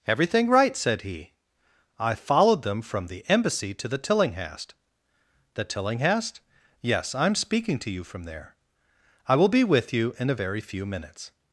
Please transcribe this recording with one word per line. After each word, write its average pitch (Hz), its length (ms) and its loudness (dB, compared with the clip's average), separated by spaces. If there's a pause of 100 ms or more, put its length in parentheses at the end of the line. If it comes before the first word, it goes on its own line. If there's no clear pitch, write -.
"Everything 170 420 2
right," 262 260 4
said 110 280 -2
he. 85 300 -10 (640)
"I 113 160 0
followed 170 480 4
them 104 180 -2
from 98 260 -4
the 90 220 -10
embassy 175 460 0
to - 120 -8
the 135 120 -4
Tillinghast." 95 760 -2 (800)
"The 110 100 -4
Tillinghast!" 120 800 -2 (400)
"Yes, 110 320 0
I'm 160 220 2
speaking 214 440 -2
to - 120 -6
you 90 120 -6
from 90 200 -12
there." 80 320 -12 (720)
"I 131 80 4
will 170 120 6
be 247 160 4
with 156 300 2
you 120 240 0
in 123 140 -2
a 135 40 0
very 104 280 -4
few 98 240 -8
minutes." 92 460 -10 (220)